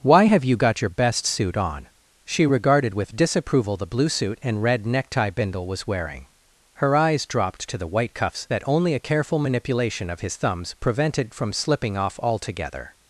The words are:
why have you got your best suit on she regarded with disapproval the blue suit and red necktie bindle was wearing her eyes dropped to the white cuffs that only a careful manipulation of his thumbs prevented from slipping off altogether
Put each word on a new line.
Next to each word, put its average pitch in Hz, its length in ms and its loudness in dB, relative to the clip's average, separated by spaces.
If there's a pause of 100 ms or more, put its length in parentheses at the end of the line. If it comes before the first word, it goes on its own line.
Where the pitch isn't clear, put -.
why 165 220 8
have 202 220 6
you 127 100 4
got 113 260 2
your 101 100 0
best 120 360 0
suit 95 300 -2
on 78 320 -4 (360)
she - 220 2
regarded 135 480 4
with 101 220 -4
disapproval 107 600 0
the 95 100 -8
blue 127 220 0
suit 110 340 -2
and 110 180 -2
red 117 240 0
necktie 120 460 -2
bindle 92 340 -4
was 95 220 -6
wearing 80 400 -6 (460)
her 139 220 2
eyes 156 300 2
dropped - 420 -2
to 101 120 -8
the 85 80 -6
white 110 260 -2
cuffs - 360 -4
that 110 160 -2
only 165 260 2
a 127 80 -2
careful 151 380 -2
manipulation 123 720 -2
of 85 100 -8
his 95 160 -6
thumbs 90 460 -4
prevented 135 520 0
from 107 200 -4
slipping 120 420 -2
off 98 240 -4
altogether 92 760 -6 (140)